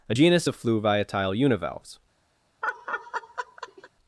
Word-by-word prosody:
A 110 - 0
genus 165 +7 +6
of 145 - -2
fluviatile 105 -3 0
univalves. 140 +3 -1
110 Hz, 75 wpm, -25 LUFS, 105-145 Hz, -, genus